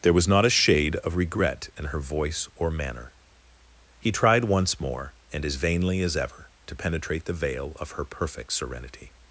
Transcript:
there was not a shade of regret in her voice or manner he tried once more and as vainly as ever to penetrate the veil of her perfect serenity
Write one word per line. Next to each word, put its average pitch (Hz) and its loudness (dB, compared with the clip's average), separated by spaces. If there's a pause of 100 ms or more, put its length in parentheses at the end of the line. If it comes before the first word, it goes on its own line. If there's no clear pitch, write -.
there 87 6
was 82 6
not 98 6
a 123 6
shade 76 4
of 82 -4
regret 82 -2
in 76 -8
her 73 -4
voice 76 -4
or 82 -2
manner 64 -8 (840)
he 113 0
tried 117 4
once 95 2
more 67 -6 (180)
and 76 -4
as 69 -2
vainly 87 0
as 82 0
ever - -6 (160)
to - -12
penetrate 80 -4
the 90 -4
veil 71 -4
of - -8
her 71 -6
perfect - -8
serenity 60 -8 (180)